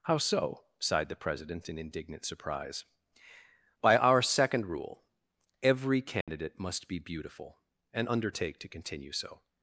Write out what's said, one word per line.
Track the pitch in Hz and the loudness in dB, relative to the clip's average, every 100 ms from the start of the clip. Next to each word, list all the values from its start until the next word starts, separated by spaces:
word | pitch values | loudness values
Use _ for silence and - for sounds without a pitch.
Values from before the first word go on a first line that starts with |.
"How | - 156 | 2 2
so?" | - 208 71 - _ _ | 2 2 0 -6 _ _
sighed | - 78 76 | 0 0 0
the | |
President | 92 85 71 78 87 - | -4 -4 -4 -6 -10 -8
in | 80 | -10
indignant | 80 82 78 78 | -8 -10 -10 -10
surprise. | - 80 80 71 69 - - _ _ _ - - - _ _ _ | -10 -8 -8 -6 -8 -12 -14 _ _ _ -20 -20 -20 _ _ _
"By | 113 113 | 6 8
our | 123 127 | 8 6
second | 123 - 131 127 | 6 4 4 4
rule | 98 78 - - _ _ _ _ _ _ | 0 -6 -6 -14 _ _ _ _ _ _
every | 131 127 135 131 | 2 4 2 0
candidate | 131 107 - 78 80 - | 0 -4 -4 -6 -8 -6
must | 92 - - | -6 -6 -8
be | 90 | -10
beautiful | 73 80 - - 76 _ _ _ _ | -8 -10 -10 -14 -18 _ _ _ _
and | 120 117 | -6 -2
undertake | 117 107 - 85 - | 0 -2 -4 -6 -6
to | - | -16
continue | 82 - 76 69 | -14 -12 -12 -8
so." | - - - _ _ | -10 -10 -16 _ _